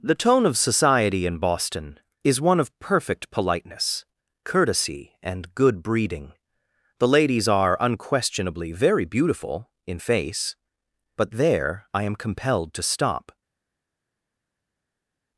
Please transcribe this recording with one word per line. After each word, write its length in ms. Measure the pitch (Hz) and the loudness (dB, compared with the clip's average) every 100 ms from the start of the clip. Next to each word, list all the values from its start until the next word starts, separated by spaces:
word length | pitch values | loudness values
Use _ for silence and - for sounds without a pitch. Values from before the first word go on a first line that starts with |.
The 120 | 127 | 0
tone 320 | 160 233 262 214 | 2 4 6 4
of 100 | 117 | 2
society 680 | - - 147 131 104 92 87 | 0 4 4 4 2 0 -2
in 100 | 85 | 0
Boston 600 | 90 85 - 90 76 71 _ _ | 0 0 -4 -6 -10 -16 _ _
is 180 | 143 127 | 0 2
one 180 | 160 180 | 2 2
of 180 | 135 _ | 0 _
perfect 500 | - 190 - 95 - | -2 -2 0 -6 -4
politeness, 760 | - 90 87 - - - - _ _ _ _ | -2 0 -2 -4 -6 -6 -6 _ _ _ _
courtesy, 680 | - 185 147 92 - 71 - _ | -2 0 2 0 -4 -8 -14 _
and 320 | 90 92 85 | -8 -8 -10
good 300 | - 131 98 | 2 2 2
breeding. 500 | 104 113 107 80 71 _ _ _ _ _ _ _ | -2 -2 -2 -6 -12 _ _ _ _ _ _ _
The 100 | 123 | 4
ladies 400 | 147 151 120 104 | 4 4 2 2
are 300 | 101 95 90 | 4 4 2
unquestionably 920 | 123 117 - 135 - - 90 82 85 | 0 -2 -2 -2 -2 -4 -4 -4 -8
very 340 | 87 147 202 | 0 2 2
beautiful, 640 | 82 107 165 - - 73 - _ | -2 0 0 -2 -6 -8 -10 _
in 140 | - 87 | -10 -8
face: 580 | - 117 73 - - - _ _ _ _ _ - | 0 0 0 -6 -8 -10 _ _ _ _ _ -4
but 140 | 104 | -4
there 540 | 107 160 98 69 92 _ | 0 0 2 -2 -6 _
I 100 | 98 | -6
am 120 | 104 | -4
compelled 580 | 104 110 95 131 110 82 | -6 -6 -4 -2 -2 -4
to 80 | - | -6
stop. 520 | - - 135 76 - _ _ _ _ _ _ _ _ _ _ _ _ _ _ _ _ _ _ _ _ | -6 -2 -2 -4 -10 _ _ _ _ _ _ _ _ _ _ _ _ _ _ _ _ _ _ _ _